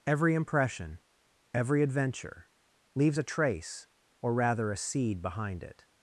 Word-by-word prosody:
Every 160 +3 +4
impression, 130 - 0 0.6
every 135 +5 +3
adventure, 135 -2 -2 0.5
leaves 150 +3 +4
a 155 - +2
trace 135 - -2 0.3
or 120 -1 0
rather 120 -3 +2
a 100 - -5
seed 110 -4 -1
behind 95 0 -6
it. - - -17
125 Hz, 130 wpm, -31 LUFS, 105-145 Hz, 0.6 s, Every